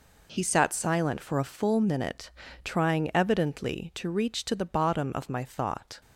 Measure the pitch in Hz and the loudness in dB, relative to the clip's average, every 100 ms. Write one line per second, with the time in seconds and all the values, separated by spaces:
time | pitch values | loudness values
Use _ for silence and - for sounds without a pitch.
0 | - - - - 180 165 - - 170 170 | -20 -20 -8 -4 2 4 4 2 0 2
1 | 156 - - 143 139 - 208 220 214 139 | 2 -2 -2 -2 -2 0 2 4 2 2
2 | 95 - - - - - - 175 165 160 | -2 -6 -14 -18 -18 -12 -4 2 4 2
3 | 156 170 185 208 151 - - - 170 - | 2 2 4 4 2 0 -4 -4 -8 -8
4 | 175 180 233 - - 202 180 156 160 165 | -4 0 -2 -4 -4 -4 -2 2 2 2
5 | 139 - - 123 127 - 113 67 - - | -2 -4 -4 -6 -6 -4 -4 -4 -10 -20
6 | _ | _